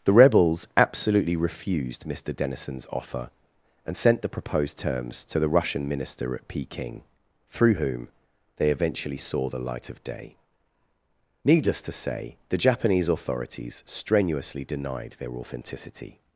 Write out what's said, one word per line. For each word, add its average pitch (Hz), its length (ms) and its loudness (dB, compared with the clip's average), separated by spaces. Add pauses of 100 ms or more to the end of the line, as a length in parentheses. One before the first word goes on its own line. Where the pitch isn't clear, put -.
The - 100 4
rebels 101 600 8
absolutely 101 600 2
refused 82 720 -4
Mister 73 260 -6
Denison's 67 580 -6
offer, - 380 -8 (560)
and 82 100 -6
sent 117 300 2
the 95 60 -6
proposed - 500 -2
terms 62 460 -4
to - 160 -2
the 76 80 2
Russian 78 400 0
Minister 67 460 -4
at - 120 -12
Peking, 64 560 -8 (480)
through 117 240 4
whom 65 360 -4 (500)
they 76 120 4
eventually 73 460 -2
saw 67 320 -4
the 64 100 -6
light 62 300 -6
of 57 140 -14
day. 55 340 -12 (1080)
Needless 123 380 4
to - 100 -6
say 57 440 -6 (140)
the 92 80 2
Japanese 98 500 4
authorities 62 760 -4
strenuously 78 760 0
denied 67 540 -8
their 62 140 -8
authenticity. - 840 -10 (160)